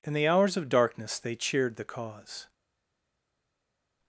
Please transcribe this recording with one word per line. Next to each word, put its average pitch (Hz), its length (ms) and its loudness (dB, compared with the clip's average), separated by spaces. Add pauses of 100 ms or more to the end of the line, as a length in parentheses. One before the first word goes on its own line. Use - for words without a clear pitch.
In 147 100 -6
the 151 140 2
hours 185 300 4
of 160 100 -4
darkness 117 520 2
they 117 160 -6
cheered 127 400 -2
the 107 100 -10
cause. 110 640 -14 (1600)